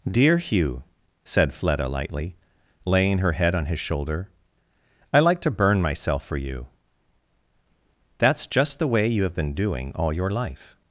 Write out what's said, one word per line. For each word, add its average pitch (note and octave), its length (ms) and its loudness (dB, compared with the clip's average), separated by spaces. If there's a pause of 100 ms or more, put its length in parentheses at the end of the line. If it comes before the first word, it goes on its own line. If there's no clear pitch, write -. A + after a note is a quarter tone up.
"Dear C3+ 280 4
Hugh," D2+ 460 0 (400)
said D#2 300 2
Fleda D2 340 -2
lightly, D2 480 -6 (500)
laying F#2+ 340 2
her F2+ 140 0
head F2 200 0
on D#2+ 140 -2
his D#2 120 -4
shoulder, D#2 500 -4 (840)
"I C#3 60 6
like E3+ 220 2
to D3+ 100 -2
burn G2+ 300 2
myself D2 440 -2
for D2+ 120 -6
you." C2+ 300 -8 (1500)
"That's - 300 2
just - 320 0
the D#3+ 80 -2
way A2+ 200 2
you A2 160 0
have F2 120 -2
been D2 180 -2
doing C#2+ 420 -4
all D#2+ 180 -2
your F#2 180 -2
life." G#2 440 -8 (160)